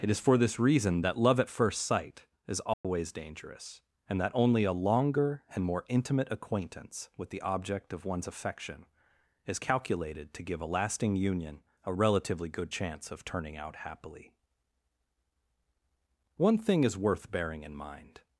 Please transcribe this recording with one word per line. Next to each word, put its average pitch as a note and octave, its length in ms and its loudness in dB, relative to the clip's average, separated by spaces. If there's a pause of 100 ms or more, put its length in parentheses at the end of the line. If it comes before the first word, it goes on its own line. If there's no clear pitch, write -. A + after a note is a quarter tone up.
It G#2 80 2
is G#2+ 100 2
for C3 160 6
this A#2+ 220 4
reason G#2+ 460 4
that F#2 180 0
love B2 200 6
at A#2 100 0
first - 320 0
sight F#2 440 -2 (220)
is F#2+ 140 -4
always F2+ 500 -2
dangerous, - 720 -14 (260)
and G2 140 0
that G2+ 120 0
only A#2+ 300 4
a F#2+ 80 2
longer C#3 720 2 (100)
and F#2+ 80 -2
more F2+ 280 -2
intimate B2+ 420 0
acquaintance - 880 -8
with F#2 120 -10
the - 120 -8
object F#2+ 500 -4
of F2 140 -10
one's F2+ 200 -4
affection - 600 -10 (600)
is G2 140 -6
calculated D#2+ 760 -2
to F2 100 -12
give F2 160 -6
a D#2+ 60 -6
lasting G2 500 0
union F2+ 460 -2 (220)
a F#2+ 80 -4
relatively F#2 560 2
good E2 220 -8
chance D#2+ 420 -8
of - 140 -14
turning D#2 320 -8
out D2+ 220 -12
happily. - 560 -14 (2000)
One G#3+ 220 4
thing F#3 260 4
is F#2+ 140 2
worth F#2+ 340 0
bearing D#2+ 320 -4
in D2+ 100 -14
mind. D2 460 -14 (200)